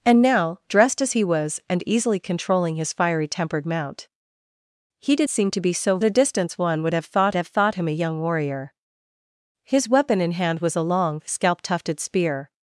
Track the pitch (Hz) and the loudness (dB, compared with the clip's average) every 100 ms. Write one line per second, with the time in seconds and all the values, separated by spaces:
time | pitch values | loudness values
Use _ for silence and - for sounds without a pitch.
0 | 240 240 254 240 165 180 _ 202 247 - | 6 6 6 4 0 -4 _ 4 4 2
1 | 269 240 190 160 151 - _ 180 - 226 | -2 0 2 0 -2 -6 _ -4 0 0
2 | 233 196 - 170 - 185 170 160 156 - | 0 -2 -2 -6 0 0 0 -2 -6 -2
3 | 170 165 151 - 160 160 156 165 139 - | 0 0 -2 -4 -4 -4 -4 -4 -6 -12
4 | - _ _ _ _ _ _ _ _ _ | -20 _ _ _ _ _ _ _ _ _
5 | - 285 302 - 196 190 175 175 202 185 | 0 2 2 0 0 0 -2 0 0 2
6 | 220 202 269 - 175 - 175 160 160 165 | 2 4 2 0 -4 -2 -2 0 0 -2
7 | - 196 196 185 175 - 202 180 165 156 | -2 0 0 0 -4 0 0 0 -4 -2
8 | 165 160 165 165 147 135 135 _ _ _ | -4 -2 -2 -2 -2 -6 -10 _ _ _
9 | _ _ _ _ _ _ _ 269 247 262 | _ _ _ _ _ _ _ 0 4 2
10 | 285 196 170 175 175 165 165 175 165 180 | 4 0 0 0 -2 0 0 0 0 0
11 | 170 151 - - 180 175 - 175 - 156 | 0 -4 -8 -2 0 0 -4 -4 -4 -6
12 | - 190 165 139 139 _ | -4 -2 0 -4 -8 _